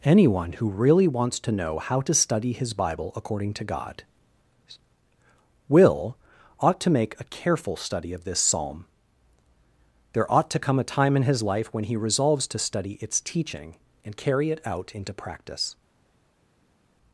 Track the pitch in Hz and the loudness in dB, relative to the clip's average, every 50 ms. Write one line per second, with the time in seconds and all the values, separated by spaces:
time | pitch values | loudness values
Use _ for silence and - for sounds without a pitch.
0 | - 135 170 214 196 127 98 90 82 85 80 - 117 107 95 98 117 139 160 185 | 6 6 8 8 8 6 4 2 -4 -6 -6 -4 -4 -2 0 2 4 6 6 6
1 | 196 170 127 120 120 120 - - - - 110 98 87 78 80 78 - - 127 135 | 6 4 2 0 -2 -2 -2 -4 -4 -4 -2 -2 -2 -4 -4 -6 -4 -4 -4 -2
2 | 135 - 165 - - - 120 107 113 123 117 - 131 117 107 98 95 82 80 80 | 0 0 2 2 2 2 0 -2 -2 -4 -4 -4 -6 -6 -2 -2 -2 -2 -2 -6
3 | 80 92 - - - - 110 101 101 104 104 - 107 101 90 67 60 58 - - | -8 -10 -10 -12 -8 -6 -6 -4 -4 -6 -6 -8 -8 -6 -6 -8 -8 -10 -14 -16
4 | - _ _ _ _ _ _ _ _ _ _ _ _ _ - _ _ _ _ _ | -20 _ _ _ _ _ _ _ _ _ _ _ _ _ -20 _ _ _ _ _
5 | _ _ _ _ _ _ _ _ _ _ _ _ _ - 139 170 190 120 76 69 | _ _ _ _ _ _ _ _ _ _ _ _ _ 6 8 8 8 8 6 2
6 | 78 110 131 _ _ _ _ _ _ _ _ - - 156 185 - - 185 160 120 | -6 -8 -10 _ _ _ _ _ _ _ _ 2 2 2 2 4 2 4 4 4
7 | - - - - 117 _ - - - 175 170 - - - 82 - - - 104 87 | 2 0 -4 -16 -14 _ -14 -4 0 0 0 0 -2 -8 -8 -8 -6 -6 -6 -6
8 | 80 85 87 87 85 95 87 - - - - 85 76 69 73 85 87 _ _ _ | -6 -8 -10 -10 -8 -6 -2 0 0 0 0 0 -4 -8 -10 -14 -16 _ _ _
9 | _ _ _ _ _ _ _ _ _ _ _ _ _ _ _ _ _ _ _ _ | _ _ _ _ _ _ _ _ _ _ _ _ _ _ _ _ _ _ _ _
10 | _ _ - 117 107 - 120 147 156 - - - - - 135 131 117 - - 143 | _ _ -2 -2 0 4 2 2 2 2 -4 -4 0 0 0 0 0 -2 0 2
11 | 139 139 139 139 127 135 139 117 110 101 95 110 113 - - 113 104 107 120 110 | 2 4 4 2 2 2 0 0 0 -2 -2 -2 -4 -4 -6 -8 -6 -4 -4 -4
12 | 107 110 104 - 135 151 151 139 - - - 110 - - - 107 92 98 104 - | -2 -2 0 0 2 2 0 0 -2 -6 -6 -6 -6 -4 -4 -6 -6 -6 -10 -12
13 | 113 104 - - _ - - 170 156 - - 76 76 80 85 _ _ _ _ _ | -10 -6 -6 -6 _ -4 -4 -4 -4 -4 -8 -12 -12 -16 -20 _ _ _ _ _
14 | _ 104 107 - - 143 131 135 151 160 156 - - 113 90 87 92 - - 107 | _ -16 -16 -6 -2 0 0 0 0 -2 -4 -6 -6 -6 -6 -6 -8 -10 -10 -10
15 | 95 104 95 - - 92 80 - _ - - - - - - _ _ _ _ _ | -10 -10 -12 -12 -12 -12 -12 -12 _ -16 -8 -8 -8 -8 -8 _ _ _ _ _
16 | _ _ _ _ _ _ _ _ _ _ _ _ _ _ _ _ _ _ _ _ | _ _ _ _ _ _ _ _ _ _ _ _ _ _ _ _ _ _ _ _
17 | _ _ | _ _